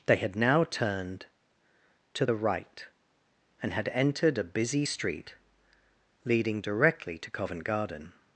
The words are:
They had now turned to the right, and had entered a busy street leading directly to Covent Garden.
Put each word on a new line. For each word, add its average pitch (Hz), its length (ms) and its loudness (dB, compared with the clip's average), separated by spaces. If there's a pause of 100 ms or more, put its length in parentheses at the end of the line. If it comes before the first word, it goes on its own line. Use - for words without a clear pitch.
They 113 80 8
had 98 200 -4
now 127 280 4
turned 95 640 -4 (880)
to 143 100 2
the 120 140 2
right, 104 500 -2 (760)
and 107 120 -2
had 107 160 -2
entered 139 500 2
a 101 60 -2
busy 123 420 -2
street 82 500 -6 (880)
leading 113 360 2
directly 147 560 0
to - 140 -14
Covent 90 340 -6
Garden. 92 480 -4 (220)